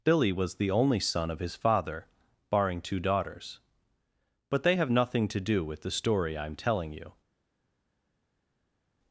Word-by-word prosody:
Billy 155 -10 +5
was 90 -1 -3
the 100 -2 -1
only 120 +3 +4
son 85 -3 0
of 80 -1 -6
his 90 -1 -5
father, 110 -7 0 0.4
barring 100 -4 +1
two 95 +3 -4
daughters; 95 +2 -3 0.9
but 140 - 0
they 180 +1 +5
have 165 -6 +1
nothing 120 -2 +2
to 100 - -4
do 95 -3 0
with 75 0 -9
the 95 - -6
story 90 -8 0
I'm 75 +1 -7
telling 85 -5 -2
you. 75 - -15
100 Hz, 150 wpm, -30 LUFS, 85-115 Hz, 0.9 s, Billy